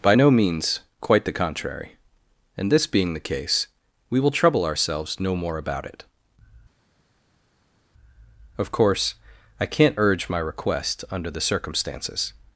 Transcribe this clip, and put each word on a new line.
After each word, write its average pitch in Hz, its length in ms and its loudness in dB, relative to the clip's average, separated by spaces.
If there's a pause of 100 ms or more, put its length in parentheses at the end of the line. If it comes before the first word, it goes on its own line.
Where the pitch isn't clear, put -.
'By 101 140 6
no 135 180 6
means 92 480 2 (220)
quite 107 240 2
the 90 80 -4
contrary; 76 640 -6 (580)
and 98 160 -2
this 156 160 4
being 92 260 0
the 78 60 -6
case, - 480 -4 (420)
we 127 120 2
will 139 100 2
trouble 147 320 2
ourselves 78 560 -4
no 92 160 0
more 85 220 -4
about 71 280 -6
it. - 200 -16 (2500)
Of - 140 -6
course - 440 2 (440)
I 104 60 0
can't 151 320 4
urge 101 320 2
my 87 100 -2
request - 720 -4
under 87 180 -6
the 78 120 -6
circumstances.' - 920 -4 (240)